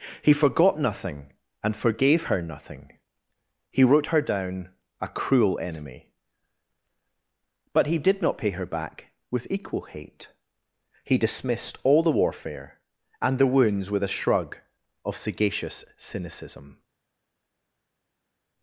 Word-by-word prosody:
He 150 - +6
forgot 155 +4 +3
nothing 75 - -5 0.3
and 105 0 -1
forgave 135 +10 +2
her 90 - -1
nothing; 80 -4 -13 0.7
he 135 - +3
wrote 145 +4 +4
her 160 -2 +2
down 95 -8 -5 0.3
a - - -5
cruel 115 -8 +1
enemy. 75 -7 -10 1.6
But - - +3
he 165 +2 -1
did 195 +5 +1
not 165 - 0
pay 105 -2 -2
her 90 0 -7
back 80 -3 -9 0.2
with 125 -1 -4
equal 195 +1 -5
hate; - - -12 0.8
he - - +1
dismissed - - +4
all 145 +4 +5
the 165 -1 +2
warfare - - -4 0.4
and 130 0 0
the 135 - +5
wounds 110 -7 +1
with 100 -1 -1
a - - -1
shrug - - -1 0.5
of - - -4
sagacious 105 -2 0
cynicism. 70 0 -1
115 Hz, 120 wpm, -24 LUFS, 95-150 Hz, 1.6 s, He